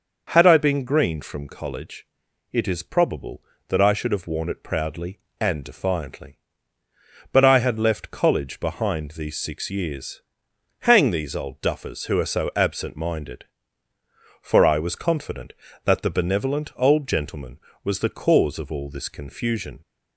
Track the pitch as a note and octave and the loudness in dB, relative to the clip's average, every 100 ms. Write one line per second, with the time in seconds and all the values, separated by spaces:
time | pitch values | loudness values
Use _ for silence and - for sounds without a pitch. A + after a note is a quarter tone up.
0 | _ _ - F3 F3 D#3+ C#3+ C#3 B2+ D3+ | _ _ 2 6 8 6 4 0 0 2
1 | G#2 D#2+ - D2+ D2 - D2+ C2 D#2 - | 2 -2 -6 -8 -8 -8 -8 -6 -10 -16
2 | _ _ _ _ _ B2 G#2 F2 - - | _ _ _ _ _ -4 -2 -6 -2 0
3 | D#3+ D2+ A#1+ B1+ _ _ _ F#2 G2+ G#2 | 0 -2 -10 -12 _ _ _ 4 4 2
4 | A#2 G2+ - D#2+ E2 - - E2+ D#2 D#2+ | -2 -2 -2 -4 -2 -6 -4 -4 -2 -6
5 | F2 G2+ _ _ G#2+ D#2 C2+ - F#2+ F2+ | -10 -12 _ _ -4 -2 -8 -6 -2 -2
6 | C#2 - C#2+ _ _ _ _ _ _ _ | -4 -12 -18 _ _ _ _ _ _ _
7 | _ - - C3+ C3 C3 B2 A2 A2+ A2 | _ -20 0 4 6 4 2 2 0 0
8 | - - E3 F2+ C#2 - D#2+ - A2 E2 | -6 0 2 2 -4 -6 -6 -2 -2 -2
9 | D2 D#2 D2+ - - D2 - G2 E2+ C#2 | -4 -8 -8 -8 -10 -10 -6 -4 -4 -6
10 | - - _ _ _ _ _ _ - A#3+ | -10 -16 _ _ _ _ _ _ 4 6
11 | C3+ E2+ C#2+ E2+ C#2 C#2 F2+ D2+ C#2 B1 | 6 0 -2 -6 -8 -4 -4 -4 -10 -10
12 | - F#2+ E2 F2+ D#2 - F#2 - D#2 D2+ | -2 -2 0 -2 -2 0 0 -2 -10 -4
13 | E2 E2 D2 B1 - _ _ _ _ _ | -4 -4 -8 -12 -18 _ _ _ _ _
14 | _ _ _ _ - G#2 E2 D2+ E2+ - | _ _ _ _ 2 4 6 4 -2 -2
15 | - D#3+ - - - - - - - G2 | -2 -2 -4 -10 -10 -18 -20 -6 0 2
16 | G2 F2 F2 G2+ C3 D3 D3+ - C3 D3+ | 2 0 0 0 0 -4 -6 0 4 4
17 | C#3 D#2+ - D2+ B1+ B1+ _ _ G2 G2 | 2 -2 -2 -8 -12 -14 _ _ -6 -2
18 | A2 - - D#3 D#2 D2+ D2 D2+ C#2+ C#2+ | -4 -2 4 4 4 -2 -6 -6 -6 -8
19 | - - C#2+ - A#2 A2+ D2+ D2+ _ _ | -10 -10 -12 -6 -4 -4 -6 -14 _ _
20 | _ | _